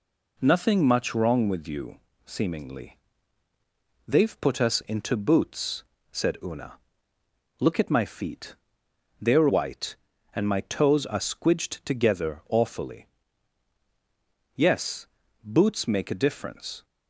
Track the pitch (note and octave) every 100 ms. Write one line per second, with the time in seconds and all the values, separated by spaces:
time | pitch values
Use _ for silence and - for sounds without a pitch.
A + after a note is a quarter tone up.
0 | _ _ _ _ C3+ F3+ - G3+ C#3+ B2
1 | - A#2 A2+ B2 G#2+ F2+ D#2+ C#2+ B1 G#1+
2 | _ _ - - G2 D#2+ C#2 C2+ A#1+ _
3 | _ _ _ _ _ _ _ _ _ _
4 | - C#3 A3 - C#3+ - A#2 - - A2
5 | - A#2 G#2 D#3+ - - - - _ _
6 | _ - F#2 - F2 D2+ C2 - _ _
7 | _ _ _ _ _ _ C3+ E3 - C#3
8 | G2+ - F2 - - - _ _ _ _
9 | _ _ G#2+ C#3 D3+ F#2 C#2 - - -
10 | _ _ _ G#2+ G2+ G2 - - C#3+ D3
11 | C3 G#2+ - - E3 E3+ - - - B2+
12 | A2+ F#2 D#2+ D2+ _ A#2 A2+ - C2+ A1
13 | - _ _ _ _ _ _ _ _ _
14 | _ _ _ _ _ - E3 C3 - -
15 | - _ _ _ G#2+ A#2 G#3 - - G2+
16 | F#2 F#2 C#3 - C#2+ - - - _ _